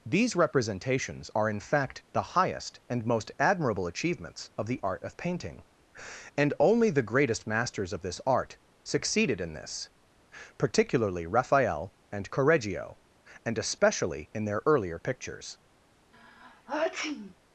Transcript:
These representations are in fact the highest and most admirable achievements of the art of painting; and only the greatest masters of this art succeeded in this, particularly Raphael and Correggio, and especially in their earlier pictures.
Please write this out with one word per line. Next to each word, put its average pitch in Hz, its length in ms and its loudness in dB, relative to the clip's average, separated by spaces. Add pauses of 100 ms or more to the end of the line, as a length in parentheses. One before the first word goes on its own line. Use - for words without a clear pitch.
These 202 320 2
representations 123 1000 0
are 110 140 2
in 107 100 -2
fact - 540 -2
the - 180 -2
highest 139 560 0
and 120 180 -4
most 113 320 0
admirable 139 480 2
achievements 87 720 -4
of 107 100 -4
the 123 140 -2
art 95 220 -4
of - 140 -10
painting; 165 480 -8 (720)
and 143 240 4
only 226 280 6
the 139 140 2
greatest 113 420 2
masters 110 460 -2
of 98 100 -6
this 90 240 -6
art - 340 0 (260)
succeeded 147 560 0
in 82 140 -6
this, - 340 -12 (680)
particularly 107 680 2
Raphael 101 680 2 (180)
and 101 180 -8
Correggio, 117 680 0 (460)
and 113 140 -2
especially 98 760 0
in 107 100 -2
their 104 220 -2
earlier 98 320 2
pictures. - 580 -8 (2000)